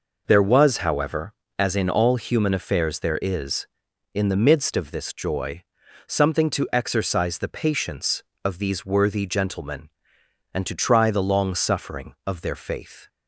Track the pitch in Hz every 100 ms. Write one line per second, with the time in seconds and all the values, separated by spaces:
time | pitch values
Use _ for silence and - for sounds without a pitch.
0 | _ _ - 104 98 127 147 - 85 73
1 | 71 78 90 _ _ - 98 98 92 -
2 | 117 127 - 117 104 95 - 92 82 76
3 | 82 78 95 90 69 - - _ _ _
4 | _ 101 101 95 120 156 - 101 73 80
5 | - - 87 76 67 82 _ _ _ -
6 | - - 147 156 160 - 123 123 - 117
7 | - 101 87 - 98 - 156 147 - 71
8 | - - _ _ 98 87 98 95 98 101
9 | 101 101 98 101 95 - 73 71 73 _
10 | _ _ _ _ _ - - - - 117
11 | 110 101 95 98 98 90 - 92 - 73
12 | 65 - - 87 85 71 - 69 - -
13 | - _